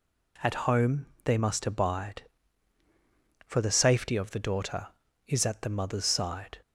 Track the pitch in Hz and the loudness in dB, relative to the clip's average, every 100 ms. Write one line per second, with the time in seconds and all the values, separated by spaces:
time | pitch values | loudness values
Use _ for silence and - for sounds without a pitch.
0 | _ _ _ _ 120 - - 120 120 143 | _ _ _ _ -2 0 2 4 4 0
1 | - _ - 113 110 - - 104 95 90 | -4 _ 0 2 2 0 -4 0 0 0
2 | 101 - - _ _ _ _ _ _ _ | -8 -12 -20 _ _ _ _ _ _ _
3 | _ _ _ _ - 127 107 - 131 123 | _ _ _ _ -4 -2 2 4 4 4
4 | - 110 98 101 104 95 92 - - _ | 2 -2 -2 -4 -2 -2 -2 -8 -10 _
5 | _ _ - 131 117 104 110 104 95 101 | _ _ -4 0 0 -2 -4 -4 -2 -2
6 | - - 90 92 - - _ | -2 -2 -2 -6 -12 -18 _